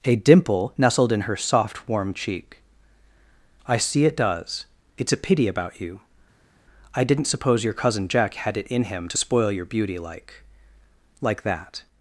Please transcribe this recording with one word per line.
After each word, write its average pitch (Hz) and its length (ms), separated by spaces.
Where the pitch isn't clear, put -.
A 123 120
dimple 113 640
nestled 123 320
in 107 100
her 101 160
soft, - 500
warm 101 280
cheek. - 440
"I 123 100
see 143 280
it - 140
does. 90 500
It's - 160
a 131 40
pity 143 320
about 90 320
you. 95 220
I 127 100
didn't 135 200
suppose 120 400
your 110 80
cousin 101 340
Jack 107 280
had 107 240
it 98 100
in 123 160
him 92 240
to - 100
spoil 113 360
your 90 140
beauty 98 320
like - 460
like 110 220
that." 85 420